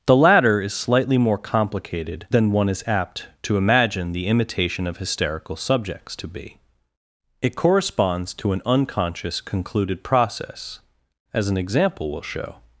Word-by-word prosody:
The 130 - +9
latter 140 - +7
is 100 0 -5
slightly 130 +3 +2
more 115 -4 +3
complicated 100 -6 -4
than 110 -3 +4
one 100 -1 +2
is 95 -1 -4
apt 100 -5 -3 0.2
to 105 - 0
imagine 100 -3 +3
the 90 +2 -5
imitation 105 -6 0
of 85 0 -6
hysterical 80 -4 -3
subjects 110 -4 -3
to - - -10
be: - - -14 0.8
it 125 - -1
corresponds 130 - +1
to 105 - -2
an 95 - -2
unconscious 125 -9 -1
concluded 95 -1 -4
process, 120 -5 -1 0.5
as 105 -2 -1
an 95 - 0
example 95 - 0
will 75 - -8
show. - - -9
100 Hz, 145 wpm, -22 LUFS, 90-120 Hz, 0.8 s, The